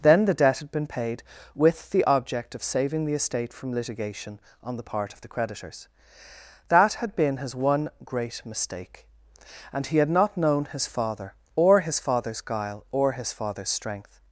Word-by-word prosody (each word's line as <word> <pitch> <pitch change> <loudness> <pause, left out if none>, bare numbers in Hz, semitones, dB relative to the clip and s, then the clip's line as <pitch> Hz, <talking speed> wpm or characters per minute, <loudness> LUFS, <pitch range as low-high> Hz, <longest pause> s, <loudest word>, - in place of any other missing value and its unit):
Then 160 +7 +8
the 195 - +4
debt 135 -5 +4
had 150 -1 -13
been 150 -1 -3
paid 120 -3 -5 0.3
with 160 +2 +3
the 195 - +4
object 125 -3 +1
of - - -10
saving 150 +4 0
the 150 - -1
estate 125 -5 -1
from 130 -1 -8
litigation 105 -3 -6 0.2
on 125 +1 -7
the 120 - -9
part 105 +1 -5
of - - -20
the - - -16
creditors. 115 -4 -7 0.8
That 180 +5 +7
had 230 -4 -6
been 145 -5 +2
his 135 -1 -7
one 145 +3 +1
great 120 -2 -5
mistake. 95 - -6 0.6
And 140 0 -4
he 160 - 0
had 150 +1 +5
not 195 +3 +3
known 145 -3 +2
his 140 -2 -3
father, 110 -4 -5 0.2
or 190 +5 +8
his 160 -4 -1
father's 120 -4 -2
guile, 105 -2 -6
or 135 0 +2
his 125 -3 -4
father's 105 -2 -5
strength. 105 -2 -4
130 Hz, 180 wpm, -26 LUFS, 115-150 Hz, 0.8 s, Then